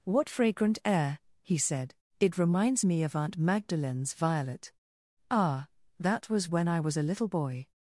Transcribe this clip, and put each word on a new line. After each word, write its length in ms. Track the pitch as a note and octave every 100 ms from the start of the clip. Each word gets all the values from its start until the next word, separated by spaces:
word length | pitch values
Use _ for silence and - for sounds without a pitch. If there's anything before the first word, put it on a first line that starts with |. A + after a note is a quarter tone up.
"What 260 | - A#3 D#4
fragrant 520 | - A3+ G3+ G#3+ A3
air!" 340 | G#3+ F#3 C#3+ D3 _ _
he 140 | - E3
said; 360 | - C#3 C3 _ _ _
"it 180 | G3 F3+
reminds 480 | E3+ F3+ A#3 C4
me 180 | G3 E3
of 120 | D#3 D#3
Aunt 200 | D3+ E3
Magdalene's 760 | E3 G#3 G#3 E3 C#3 B2+ C3+
violet; 580 | - E3 D#3+ C3 B2 - _ _ _ _ _ _
ah! 380 | A#3 E3+ C3+ C#3 _ - _
that 320 | F3 A3+ -
was 180 | G#3+ F3
when 200 | E3+ E3+
I 120 | E3+
was 160 | D#3 D3+
a 60 |
little 260 | D3+ G3 A3
boy! 420 | F3 C#3 B2+ C3+ _